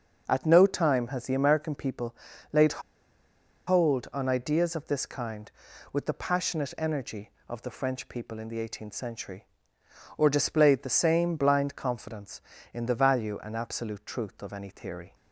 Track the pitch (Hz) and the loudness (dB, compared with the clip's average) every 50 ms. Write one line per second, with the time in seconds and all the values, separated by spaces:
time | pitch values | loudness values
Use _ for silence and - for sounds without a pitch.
0 | _ _ _ _ _ - 127 135 - 160 165 175 190 196 - - 175 151 135 123 | _ _ _ _ _ 0 0 0 4 6 8 8 8 6 4 0 0 2 2 2
1 | 120 113 135 160 - - 127 135 139 143 151 151 - 160 143 - - 135 - - | 0 -2 -6 -8 -4 -2 0 2 4 4 4 2 0 -6 -8 -4 -4 -6 -4 -4
2 | 120 117 _ _ - - - - - _ - 151 156 151 - - - _ _ _ | -6 -8 _ _ -20 -20 -20 -20 -16 _ 4 4 4 4 4 -4 -12 _ _ _
3 | _ _ _ _ _ _ _ _ _ _ _ _ _ - 185 180 170 156 139 127 | _ _ _ _ _ _ _ _ _ _ _ _ _ 2 2 4 4 4 2 0
4 | - - - 139 131 131 127 127 131 - 151 165 175 165 - 151 - - 147 135 | -2 -6 -6 -4 -2 0 -2 -2 0 0 0 0 0 0 -2 -8 -4 -4 -4 -4
5 | - - - - 120 113 110 107 107 - _ _ - - - - - - - 143 | -4 -8 -6 -6 -6 -6 -6 -10 -12 -16 _ _ -20 -20 -20 -20 -18 -6 -6 -4
6 | - - 143 _ - - 180 180 - - - 160 143 - - - 160 160 156 143 | -4 -4 -6 _ -2 -2 -2 -2 -2 -2 -4 -4 -4 -4 -4 -4 -2 -2 -2 -4
7 | 123 - - 104 104 _ _ _ _ - 120 117 - 123 - - 143 131 131 - | -4 -6 -10 -10 -12 _ _ _ _ -10 -10 -8 -8 -10 -8 -4 -4 -4 -4 -4
8 | - _ - 123 113 - 113 110 110 113 113 113 113 110 - - 110 104 - - | -10 _ -8 -8 -8 -6 -10 -10 -8 -6 -4 -6 -4 -6 -8 -10 -10 -10 -8 -8
9 | 131 120 113 - - - 92 101 _ _ _ _ _ _ _ _ _ _ - - | -8 -8 -8 -8 -10 -10 -10 -12 _ _ _ _ _ _ _ _ _ _ -20 -20
10 | - - - - 151 147 135 143 - - - 156 151 147 139 127 - 127 - - | -20 -20 0 4 4 4 4 4 0 2 4 6 8 8 6 4 2 -2 0 2
11 | - 160 165 170 175 175 170 151 139 143 143 143 143 143 - - - 131 123 113 | 2 4 4 2 2 0 0 2 2 2 4 2 0 -2 -6 -4 -2 -2 -2 -2
12 | - - 113 104 101 - - - _ - - - - - - 120 117 117 120 113 | -8 -12 -12 -12 -12 -14 -16 -16 _ -20 -20 -20 -20 -12 -6 -4 -2 -2 2 4
13 | 135 135 135 123 110 107 104 - - 107 110 113 117 - - - 120 107 107 98 | 4 4 4 2 0 -4 -6 -6 -8 -6 -6 -6 -6 -6 -6 -6 -6 -6 -6 -8
14 | _ - - 131 113 98 _ - 101 95 104 101 98 95 - - - 98 85 87 | _ -8 -6 -6 -6 -6 _ -12 -12 -10 -8 -10 -10 -12 -12 -10 -8 -8 -8 -8
15 | 87 92 _ _ _ _ | -10 -14 _ _ _ _